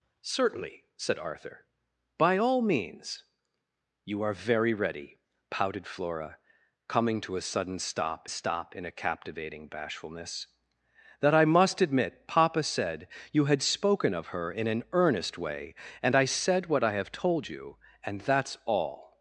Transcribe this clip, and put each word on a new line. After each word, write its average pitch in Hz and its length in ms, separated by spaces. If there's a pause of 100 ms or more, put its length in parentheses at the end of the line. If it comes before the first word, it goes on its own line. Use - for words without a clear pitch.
(180)
'Certainly,' - 640 (120)
said 87 220
Arthur. - 460 (520)
'By 175 200
all 254 240
means.' 110 640 (800)
'You 101 200
are 104 100
very 113 400
ready,' 78 440 (320)
pouted 98 360
Flora, 82 520 (500)
coming 113 340
to 92 140
a 92 60
sudden 92 380
stop - 500
stop - 480
in 90 100
a 82 60
captivating 78 760
bashfulness, 80 800 (720)
'that 147 160
I 160 100
must 180 360
admit, 135 460
Papa 160 360
said 85 440 (260)
you 147 120
had 143 180
spoken 202 520
of 82 140
her 87 220
in 110 160
an 113 260
earnest 160 440
way 76 380 (260)
and 123 140
I 135 100
said 180 420
what 143 160
I 107 100
have 101 180
told 165 380
you 69 280 (260)
and 101 180
that's 135 440
all. 85 560